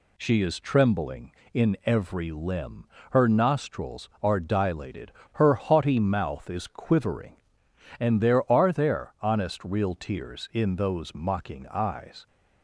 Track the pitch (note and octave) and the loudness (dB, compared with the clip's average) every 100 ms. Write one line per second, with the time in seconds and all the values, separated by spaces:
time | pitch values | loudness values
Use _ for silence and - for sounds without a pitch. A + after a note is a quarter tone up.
0 | _ _ - A2+ F2+ - - C#3 C3 F2 | _ _ 0 2 0 -4 0 4 4 2
1 | C#2 B1+ B1 _ _ - A2+ G2 - A#2 | -4 -8 -14 _ _ 0 0 0 0 0
2 | F#2 F2+ E2+ D#2 E2+ F2+ C2 A1+ - - | -2 -6 -6 -6 -6 -6 -6 -14 -20 -20
3 | - C3 A#2+ A2 A#2+ C#3+ - - C#2 - | 0 2 4 4 2 0 -6 -10 -10 -10
4 | - _ G#2 G2+ D#2+ G2+ G2 D#2+ C2 - | -16 _ 0 0 0 0 0 -4 -10 -14
5 | A2+ - - - D3+ C3+ - D#3 C#3 B2+ | -18 -20 -20 4 4 4 4 2 4 2
6 | G2+ G2+ E2 D2 - F2+ - - - E3 | 2 0 -2 -6 -8 -10 -10 -16 0 2
7 | F#2+ C2+ - _ _ _ _ _ - - | 2 -6 -12 _ _ _ _ _ -20 -4
8 | A#2+ A2 A#2 B2 - B2 F#3 D#3 D3+ D#2+ | 2 4 4 4 4 4 4 2 -2 -2
9 | B1 _ G#2+ A2 F2+ - - G#2 G2 F2 | -6 _ -2 0 -2 -8 -4 -2 -2 -4
10 | - F#2+ B1+ B1 - A2+ G#2+ F2+ G2 F2+ | -6 -6 -8 -14 -8 -2 -2 0 -2 -4
11 | D#2 D2+ F2 F#2 - C#2 C2 F#2+ G#2+ E2 | -8 -8 -4 -6 -8 -16 -10 -4 -4 -6
12 | - - - _ _ _ | -16 -20 -20 _ _ _